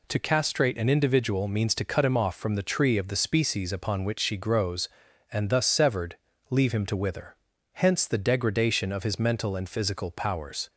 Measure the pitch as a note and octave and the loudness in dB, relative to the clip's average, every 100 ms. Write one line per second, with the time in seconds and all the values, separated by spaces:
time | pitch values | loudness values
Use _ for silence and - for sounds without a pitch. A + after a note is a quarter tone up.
0 | _ - - D#3 D3 - C3 - A2+ D3 | _ -4 2 0 0 2 0 2 2 4
1 | C#3 C3 A#2 G2 G2+ G#2 A2 - - - | 4 2 2 -2 0 0 0 0 0 2
2 | C#3 B2+ G2 - A2 G2+ - - C#3 G#2+ | 2 2 0 -2 -2 -2 -2 2 2 2
3 | F#2+ G2+ - D#3+ D3 G#2 F2+ F#2 - G2 | 0 -4 0 0 0 -2 -4 -4 -2 -2
4 | F#2+ A2 - G2+ G#2 A2+ F#2 F2 - - | -2 -2 -4 -2 0 0 0 -4 -8 -12
5 | _ _ _ G#2+ G2+ B2 - - D3+ G2+ | _ _ _ -4 0 0 2 2 2 2
6 | F2 - _ _ _ B2+ C3 A2+ G2 G2 | -6 -10 _ _ _ 0 2 0 0 0
7 | G2 - - - _ _ _ - F#3 F3+ | -2 -4 -14 -20 _ _ _ 0 2 2
8 | - A2 G2 B2+ A#2 G#2 A#2 - F#2+ G2 | 0 0 2 2 2 2 0 0 -2 -2
9 | G#2+ F#2+ A#2 A2+ A2 F#2+ F#2 A2+ G2 G2 | -4 0 0 0 -2 -4 -4 -2 -2 -2
10 | F#2 - G#2 F2 C#2+ - - | -6 -4 -2 -2 -6 -10 -10